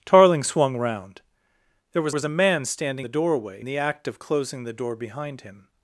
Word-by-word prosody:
Tarling 185 -6 +9
swung 135 -2 +2
round. 110 -6 -5 0.7
There 170 - +1
was 150 -1 -2
was 150 0 -2
a 150 - -1
man 180 -2 +3
standing 135 +1 -4
the 120 - -9
doorway, 120 - -2
the 140 +3 -5
act 150 +1 -3
of - - -9
closing 140 -4 -4
the 115 - -8
door 120 0 -6
behind 130 +4 -10
him. 100 -2 -21
140 Hz, 195 wpm, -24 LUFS, 120-150 Hz, 0.7 s, Tarling